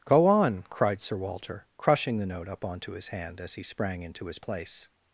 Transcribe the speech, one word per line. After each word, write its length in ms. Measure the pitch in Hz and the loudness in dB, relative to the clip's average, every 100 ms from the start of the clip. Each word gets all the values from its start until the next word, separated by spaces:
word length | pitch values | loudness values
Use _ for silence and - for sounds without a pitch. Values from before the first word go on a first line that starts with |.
Go 200 | - 139 | 8 8
on!" 380 | 180 214 165 95 - | 8 6 4 0 -8
cried 320 | - 104 98 | 2 2 2
Sir 160 | - 101 | -4 -4
Walter, 500 | 95 92 - 101 _ - | -4 -6 -10 -12 _ -2
crushing 400 | - 147 - 110 | 4 4 2 -2
the 80 | |
note 220 | 95 90 85 | -2 -6 -6
up 180 | 95 | -6
onto 280 | 98 90 - | -6 -8 -8
his 140 | 92 - | -6 -6
hand 320 | 95 85 90 | -6 -8 -8
as 140 | 90 | -8
he 100 | - | -4
sprang 380 | 87 - 101 90 | -6 -2 -4 -4
into 240 | 85 - | -8 -10
his 140 | 90 - | -8 -8
place. 500 | - 95 85 - - _ _ | -6 -6 -2 -4 -4 _ _